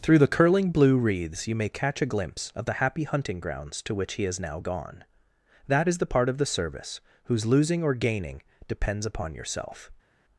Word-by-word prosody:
Through 160 0 +8
the 140 -3 +8
curling 175 +5 +5
blue 140 -5 +7
wreaths 95 -8 -1
you 115 - -1
may 110 -2 -1
catch 140 +8 -3
a 150 - +2
glimpse 105 - -5
of - - -6
the - - -3
happy 130 +4 0
hunting 140 -10 -3
grounds 75 -2 -7
to 110 - -4
which 95 -2 -4
he 105 - -4
has 95 -1 -2
now 80 -4 -7
gone. 90 +1 -8 0.6
That 140 +5 +3
is 175 0 +2
the - - 0
part 125 0 +2
of 130 - -1
the 145 - +1
service 80 - -4 0.3
whose 115 -3 -1
losing 150 +8 +4
or 145 -4 +1
gaining 105 - -3 0.2
depends 105 +1 -4
upon 80 -8 -7
yourself. - - -8
115 Hz, 200 wpm, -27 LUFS, 95-145 Hz, 0.6 s, Through